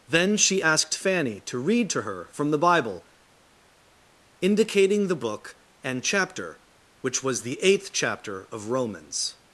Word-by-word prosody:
Then 180 +6 +3
she 195 -2 +5
asked 155 0 +3
Fanny 155 - -1
to 125 - -7
read 215 - +1
to - - -1
her - - -10
from 145 0 -3
the 150 - +2
Bible, 175 +1 +2 1.4
indicating 205 0 +3
the 185 - 0
book 115 -9 -8 0.3
and 130 -2 -5
chapter, 195 -2 -1 0.4
which 130 0 -2
was 130 -3 -2
the 120 +5 -8
eighth 195 +1 +3
chapter 95 0 -3
of 110 -2 -11
Romans. 105 - -4
155 Hz, 145 wpm, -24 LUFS, 125-195 Hz, 1.4 s, she